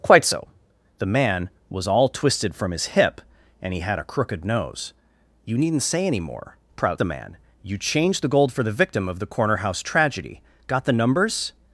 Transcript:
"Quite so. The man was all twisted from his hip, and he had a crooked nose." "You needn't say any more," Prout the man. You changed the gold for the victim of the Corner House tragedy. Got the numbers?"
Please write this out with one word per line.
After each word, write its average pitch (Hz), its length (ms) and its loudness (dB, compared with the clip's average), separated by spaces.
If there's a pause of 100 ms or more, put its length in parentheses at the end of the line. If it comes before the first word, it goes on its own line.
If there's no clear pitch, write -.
"Quite 175 240 8
so. - 220 -2 (520)
The 110 60 -2
man 98 440 0 (200)
was 92 180 -6
all 117 220 4
twisted - 460 0
from 95 160 -4
his 82 160 -4
hip, - 340 2 (400)
and 92 120 -4
he 87 80 -4
had 95 180 -4
a 76 40 -10
crooked 110 400 -6
nose." 95 500 -6 (520)
"You 113 120 -4
needn't 156 260 0
say 180 240 -2
any 135 120 0
more," 69 380 -10 (180)
Prout 90 260 0
the 120 80 -2
man. 65 340 -8 (240)
You 98 160 -6
changed 170 460 0
the 147 40 -2
gold 139 240 4
for 127 120 -2
the 110 80 0
victim 107 360 0
of 90 120 -6
the 101 60 -4
Corner 107 320 0
House 98 240 -4
tragedy. - 600 -2 (260)
Got 131 180 -2
the 139 60 2
numbers?" 131 600 2 (220)